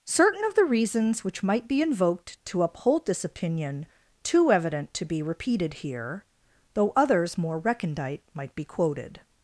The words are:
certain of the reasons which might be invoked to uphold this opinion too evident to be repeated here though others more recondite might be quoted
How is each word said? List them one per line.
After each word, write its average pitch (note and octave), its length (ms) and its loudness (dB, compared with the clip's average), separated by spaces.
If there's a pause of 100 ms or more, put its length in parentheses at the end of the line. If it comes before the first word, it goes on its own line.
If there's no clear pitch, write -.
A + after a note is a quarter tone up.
certain F#4+ 380 2
of G#4+ 120 -2
the G#4 100 6
reasons A3+ 580 0
which - 200 -6
might G#3 240 0
be C#4 140 0
invoked F#3 640 -2
to F3 180 -2
uphold C4 420 0
this - 180 -2
opinion D#3 640 -6 (380)
too E4 280 4
evident D#3+ 420 2
to - 120 -6
be D#3 160 -4
repeated E3 540 -2
here C3 500 -8 (480)
though G#3 220 2
others A#3 420 2
more D#3+ 220 -4
recondite D#3 640 -4 (120)
might C#3 220 -12
be D3+ 100 -8
quoted C#3+ 540 -2 (240)